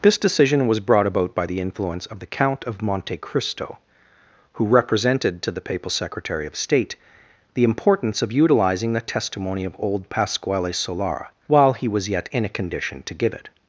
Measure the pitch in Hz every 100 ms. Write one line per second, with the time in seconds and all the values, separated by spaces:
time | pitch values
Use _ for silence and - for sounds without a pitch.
0 | 202 208 196 - 135 143 123 110 101 107
1 | 101 95 90 - 87 90 92 - 95 87
2 | - 101 92 - 135 135 123 98 104 95
3 | - 85 - 139 - - - - _ _
4 | _ _ _ _ _ - 107 123 120 110
5 | 123 131 104 87 - 87 - 90 92 -
6 | 87 - - 80 76 - - 143 101 -
7 | _ _ _ _ _ - 117 110 - 190
8 | 110 - 110 123 160 127 92 92 113 113
9 | - 113 - 104 95 95 92 - 104 98
10 | 95 - 101 - 98 95 90 87 - 90
11 | 95 69 - _ - 147 135 127 120 104
12 | 95 92 - 127 104 - 90 78 - 67
13 | - 85 117 - - _